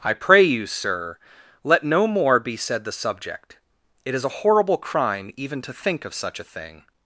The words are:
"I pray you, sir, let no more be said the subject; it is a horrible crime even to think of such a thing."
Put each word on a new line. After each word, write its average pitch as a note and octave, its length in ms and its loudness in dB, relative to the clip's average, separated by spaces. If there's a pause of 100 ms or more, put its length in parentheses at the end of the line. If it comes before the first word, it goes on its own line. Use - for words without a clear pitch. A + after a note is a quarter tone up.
"I G#2+ 100 0
pray G3 300 8
you, A#2+ 220 2
sir, F2 520 -6 (460)
let D#3 200 4
no D#3+ 240 0
more D3+ 320 2
be A#2 180 -6
said A2 260 -6
the G#2+ 80 -8
subject; - 640 -8 (460)
it C3 120 -6
is C3 100 -4
a C3+ 40 -2
horrible G3+ 480 2
crime G2+ 600 -4
even C3+ 260 -8
to C#3+ 100 -12
think F3 320 -4
of F#2+ 80 -10
such - 260 -8
a - 40 -10
thing." D#2+ 400 -14 (220)